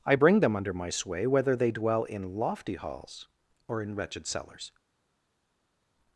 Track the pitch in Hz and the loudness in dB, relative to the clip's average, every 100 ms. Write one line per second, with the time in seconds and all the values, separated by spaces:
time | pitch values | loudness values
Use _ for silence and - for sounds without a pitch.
0 | - 139 151 208 143 104 98 90 87 - | 2 6 8 8 4 2 -2 -4 -6 -6
1 | 98 85 117 135 135 123 120 110 113 113 | -4 -2 2 2 2 2 2 2 0 0
2 | - 104 92 98 131 208 - 87 78 65 | -2 -8 -8 -4 -4 -4 -8 -8 -8 -10
3 | - - - _ _ _ - 113 104 101 | -14 -20 -20 _ _ _ -8 -6 -6 -6
4 | 85 87 80 - 76 - - _ _ _ | -8 -8 -8 -8 -8 -18 -20 _ _ _
5 | _ _ _ _ _ _ _ _ _ _ | _ _ _ _ _ _ _ _ _ _
6 | _ | _